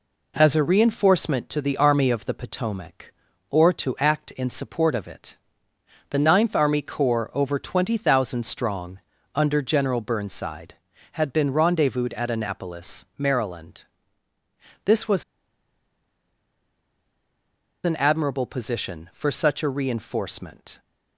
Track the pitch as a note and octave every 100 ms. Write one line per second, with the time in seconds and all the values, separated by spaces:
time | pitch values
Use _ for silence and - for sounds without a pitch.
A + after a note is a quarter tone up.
0 | _ _ _ - D#3 D#3 C#3+ F#3+ A3+ -
1 | G3 F3+ - C3 - D3+ C#3 C#3 D3 C#3+
2 | C3 A#2 - A#2 A#2+ - A#2 G2 E2 _
3 | - _ _ _ _ D#3 E3+ E3+ - -
4 | D3 D3+ - - B2+ - C3+ - D#3+ B2
5 | F2+ D#2 - - _ _ _ _ _ _
6 | _ C#3+ D3+ F#3 A3+ E3+ D3+ D3 - -
7 | C3+ A#2 A2+ C#3 C3+ C#3 - F3+ F#3 A3+
8 | D#3+ C3+ C3 B2 A#2 - A#2 G2 F2 F#2
9 | _ _ _ - D3+ D3 C3 D3 C3+ B2
10 | G#2+ A2 G2+ - F2 D#2 E2 - _ _
11 | - - D3+ D#3 C#3+ C#3 E3 E3 C#3+ B2
12 | B2 - A#2+ A2+ G2+ G2 F#2 E2+ - -
13 | - - C#3+ C3 G2+ E2+ E2+ - _ _
14 | _ _ _ _ _ _ - _ - A3
15 | - G3 - _ _ _ _ _ _ _
16 | _ _ _ _ _ _ _ _ _ _
17 | _ _ _ _ _ _ _ _ E3+ D#3+
18 | C#3+ D#3 D3 C3 B2 C3+ A#2 A#2 - E2
19 | E2 _ D3 - D#3 - D3+ C3+ C3+ A#2
20 | - A#2 F#2+ - E2+ - - - _ _
21 | _